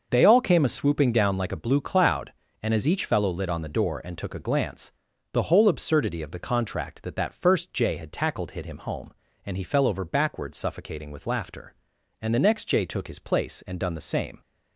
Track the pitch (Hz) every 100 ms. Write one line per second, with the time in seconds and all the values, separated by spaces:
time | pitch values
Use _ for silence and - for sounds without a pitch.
0 | _ 123 170 247 - 175 135 - 143 143
1 | 131 113 101 95 92 85 113 139 - 185
2 | 147 73 57 _ _ _ 110 110 123 190
3 | - 110 101 85 90 85 78 95 95 73
4 | 90 87 92 82 92 143 82 - - _
5 | _ _ _ 117 101 185 220 135 - 156
6 | 113 82 76 87 - 120 113 82 76 -
7 | 90 87 80 - 175 185 - - 110 80
8 | 80 - 156 - 87 90 78 78 - 80
9 | - _ _ _ - 95 90 139 131 92
10 | 87 - 151 - 71 - 90 - - 78
11 | 73 73 - 120 - - - _ _ _
12 | _ _ 110 117 185 214 - 120 92 104
13 | - - - 156 65 - - 90 92 80
14 | - 151 69 52 _ _ _